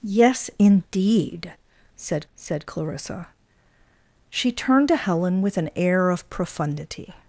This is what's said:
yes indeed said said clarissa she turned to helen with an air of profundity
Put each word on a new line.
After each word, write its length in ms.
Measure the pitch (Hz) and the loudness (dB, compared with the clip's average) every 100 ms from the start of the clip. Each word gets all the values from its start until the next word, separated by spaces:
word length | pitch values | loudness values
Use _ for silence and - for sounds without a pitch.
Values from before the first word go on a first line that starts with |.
yes 480 | 208 202 240 254 - - | -2 4 4 4 -10 4
indeed 960 | 202 196 - 190 190 220 - - 165 - _ _ _ | 6 6 2 -2 2 2 0 -8 -16 -20 _ _ _
said 320 | - - 156 - | -20 -6 -6 -6
said 320 | _ - 151 - | _ -8 -8 -6
clarissa 600 | - 156 147 - - 170 _ _ _ _ _ _ _ _ _ _ | -8 -8 -8 -12 -12 -14 _ _ _ _ _ _ _ _ _ _
she 220 | - 254 | -4 -4
turned 360 | 240 - 262 285 | -2 2 2 4
to 80 | 330 | 0
helen 460 | 202 165 180 185 | 0 0 0 0
with 160 | 202 196 | 0 -2
an 120 | 160 - | -4 -2
air 340 | 180 185 180 | 0 2 0
of 180 | 175 - | -2 -6
profundity 840 | - 175 - 147 147 151 - - - | -8 -8 -4 -6 -6 -10 -14 -16 -20